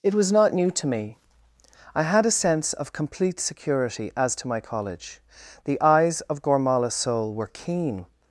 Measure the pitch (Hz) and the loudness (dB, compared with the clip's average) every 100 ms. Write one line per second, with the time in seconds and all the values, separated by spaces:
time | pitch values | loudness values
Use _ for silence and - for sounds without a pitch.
0 | 196 208 190 208 214 185 180 - 147 117 | 2 2 4 6 4 4 0 0 -2 -2
1 | 107 110 _ _ _ _ _ - - 160 | -4 -12 _ _ _ _ _ -20 -6 -2
2 | 160 214 220 - 180 156 151 - 143 - | 2 2 2 0 2 0 -2 -6 -8 -6
3 | 151 - 185 175 - - - 135 123 - | -8 -2 -2 -2 -8 -6 -2 0 0 -4
4 | 107 - 127 - 127 113 - 113 101 85 | -8 -2 -2 -2 -6 -6 -6 -6 -6 -8
5 | - - _ - - - - 139 156 156 | -14 -20 _ -20 -20 -12 -6 2 6 6
6 | 170 160 - 143 147 139 131 127 120 - | 4 0 -6 -4 0 2 2 2 0 -2
7 | 131 117 110 107 110 - - 175 160 98 | -2 -2 -2 -6 -8 -10 -6 -4 -4 -6
8 | 90 _ _ | -12 _ _